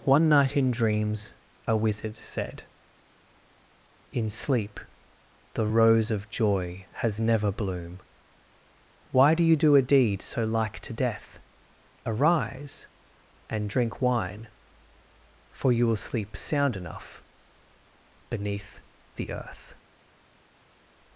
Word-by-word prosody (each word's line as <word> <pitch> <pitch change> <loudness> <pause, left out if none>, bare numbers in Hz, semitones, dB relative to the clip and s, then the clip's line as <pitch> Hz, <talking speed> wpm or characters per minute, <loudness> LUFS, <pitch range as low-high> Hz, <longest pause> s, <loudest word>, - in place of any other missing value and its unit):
One 145 +4 +5
night 145 -3 +4
in 130 -2 +3
dreams 105 -3 0 0.3
a 110 - +3
wizard 110 0 -1
said," - - -6 1.5
In 110 -3 -2
sleep 115 -2 +1 0.7
the 110 - -1
rose 115 0 +4
of 105 -1 -3
joy 95 -4 -1
has 110 -2 0
never 110 -2 +2
bloom. 90 -3 -6 1.1
Why 135 +4 +6
do 170 - +1
you 165 -1 +5
do 150 -1 +4
a 140 - +8
deed 125 -7 +3
so 115 - -1
like 110 -1 -1
to - - -6
death? - - -4 0.7
Arise, 140 +2 0 0.6
and 105 -1 -3
drink 115 0 -1
wine, 115 -4 -1 1.0
for 130 - +1
you 120 0 +2
will 115 - +2
sleep 105 +1 -3
sound 140 -6 +2
enough 90 -4 -10 1.1
beneath 100 0 -6 0.3
the - - -5
earth." - - -11
110 Hz, 110 wpm, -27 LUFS, 105-130 Hz, 1.5 s, a